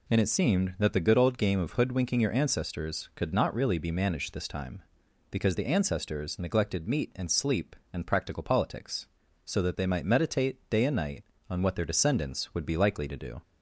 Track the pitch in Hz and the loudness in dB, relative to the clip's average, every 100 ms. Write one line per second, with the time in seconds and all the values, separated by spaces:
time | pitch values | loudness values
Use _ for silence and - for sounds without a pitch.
0 | _ 113 104 - 170 92 92 92 104 95 | _ 2 2 2 4 4 2 2 2 4
1 | 85 113 127 127 101 98 85 - 127 127 | 4 6 4 2 0 2 0 0 0 0
2 | 127 123 110 127 147 - 80 - 80 - | 0 2 2 2 0 -2 -4 -6 -6 -6
3 | - - 87 95 151 113 131 87 85 85 | -12 -6 0 2 0 0 0 0 0 0
4 | 98 80 - - - 76 64 95 - _ | 0 0 -6 -8 -8 -8 -8 -12 -16 _
5 | _ _ _ 98 98 90 - 180 - 80 | _ _ _ 0 0 0 0 2 2 -2
6 | - 76 76 - 87 107 101 90 85 147 | -2 -4 -6 -6 0 0 0 -2 -2 -2
7 | - - 87 - 139 107 - - _ 87 | -2 -6 -2 -2 0 0 -2 -14 _ -6
8 | 85 95 - - - 127 - - - - | 0 0 0 -8 0 0 0 -8 -10 -12
9 | - _ _ _ - 107 90 85 95 90 | -12 _ _ _ -6 0 0 0 0 0
10 | 82 123 160 - 131 - _ 110 131 131 | 2 2 2 0 -2 -4 _ 0 2 0
11 | 73 69 - _ _ 90 92 90 80 - | -4 -8 -14 _ _ 0 0 0 -2 0
12 | 147 123 71 64 - 87 71 80 104 101 | 2 0 -2 -6 -6 -6 -2 2 2 2
13 | 71 67 67 60 _ _ | -6 -6 -10 -12 _ _